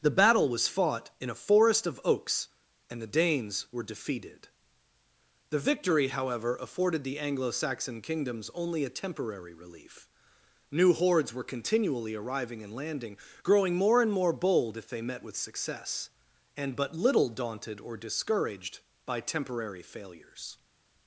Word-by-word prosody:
The 150 - +5
battle 200 -1 +7
was 120 -1 +3
fought 155 -12 -1
in 130 - -5
a 115 - -5
forest 215 - +6
of 170 -7 -4
oaks, - - +1 0.4
and 120 - -9
the 110 -2 -10
Danes 145 - +2
were 120 -1 -5
defeated. - - -7 1.0
The 150 - +1
victory, 155 - +2
however, 125 -3 -2
afforded 180 -2 -2
the 135 +2 -5
Anglo 140 -4 -2
Saxon 115 -1 -3
kingdoms 125 -7 -4
only 170 -3 -2
a 135 - -3
temporary 110 - -7
relief. 85 0 -19 0.6
New 175 +4 +7
hordes 170 -7 +3
were 125 - -5
continually 125 - -1
arriving 120 0 -5
and 105 +1 -12
landing, 135 -6 -6 0.3
growing 195 -2 +5
more 215 +7 +5
and 220 -3 +3
more 180 -3 +2
bold 170 - +2
if 115 - -10
they 115 -3 -6
met 125 +1 -6
with - - -12
success, - - -4 0.5
and 140 -3 -4
but 140 +3 -2
little 235 - +4
daunted 110 -3 -7
or 115 -1 -9
discouraged 105 - -2 0.3
by 125 -2 -3
temporary 115 - -4
failures. 90 -5 -13
130 Hz, 150 wpm, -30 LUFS, 115-170 Hz, 1.0 s, battle